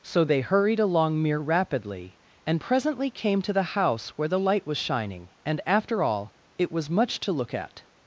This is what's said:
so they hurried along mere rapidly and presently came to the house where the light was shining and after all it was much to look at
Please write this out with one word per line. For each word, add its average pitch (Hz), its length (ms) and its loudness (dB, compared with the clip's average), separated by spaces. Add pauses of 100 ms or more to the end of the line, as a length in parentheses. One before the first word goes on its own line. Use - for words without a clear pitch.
so - 220 2
they 147 180 4
hurried 202 380 2
along 160 420 2
mere 151 180 2
rapidly 120 800 -2 (260)
and 160 160 0
presently 262 500 0
came 196 320 0
to 196 120 -4
the 185 200 0
house 147 360 0
where 151 180 -4
the 180 120 0
light 190 260 0
was 151 120 -2
shining 101 520 -4 (140)
and 151 220 -2
after 208 360 0
all 104 320 -2 (240)
it 180 140 -2
was 156 180 -4
much 208 320 0
to 202 100 -4
look 131 220 -4
at 90 300 -8 (220)